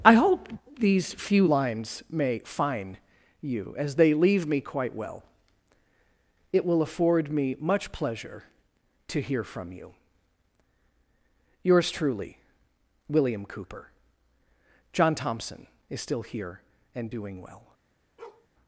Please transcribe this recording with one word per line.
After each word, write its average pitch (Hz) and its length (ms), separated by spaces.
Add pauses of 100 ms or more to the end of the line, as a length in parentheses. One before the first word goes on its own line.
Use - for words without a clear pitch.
I 226 100
hope 330 340 (320)
these 196 340
few 196 320
Lines 131 680
may 131 360
fine 107 540 (420)
you 120 360
as 143 180
they 156 180
Leave 175 340
me 147 140
quite 131 340
well. 107 300 (1300)
It 180 120
will 170 160
afford 165 520
me 135 260
much 165 320
Pleasure 110 540 (640)
to 151 120
hear 120 220
from 92 300
you. 87 220 (1700)
yours 175 280
Truly, 123 460 (720)
WILLIAM 127 360
COOPER. - 460 (1040)
John 160 220
Thompson - 520 (220)
is 135 120
still 127 200
here 98 400 (340)
and 113 160
Doing 101 320
well. - 260 (1000)